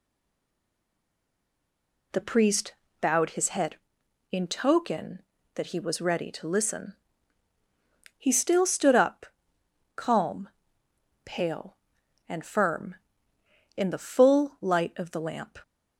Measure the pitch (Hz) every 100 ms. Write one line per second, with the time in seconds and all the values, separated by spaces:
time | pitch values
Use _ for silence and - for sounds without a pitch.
0 | _ _ _ _ _ _ _ _ _ _
1 | _ _ _ _ _ _ _ _ _ _
2 | _ 185 - 233 214 202 - _ _ _
3 | 170 165 160 - - 185 156 - _ _
4 | _ _ _ 185 175 - 262 339 339 160
5 | - 180 _ _ _ - 156 180 165 160
6 | 175 170 - - 160 196 220 - 208 -
7 | _ _ _ _ _ _ _ _ _ _
8 | - _ 277 254 - 349 370 - 285 247
9 | 170 - - _ _ _ _ _ _ -
10 | - 226 165 - 196 _ _ _ _ _
11 | _ _ - - 175 156 - _ _ _
12 | _ _ - 175 - 214 185 - 185 -
13 | _ _ _ _ _ _ _ - 190 151
14 | - - 262 285 285 _ 190 175 170 -
15 | 170 165 160 151 - - _ _ _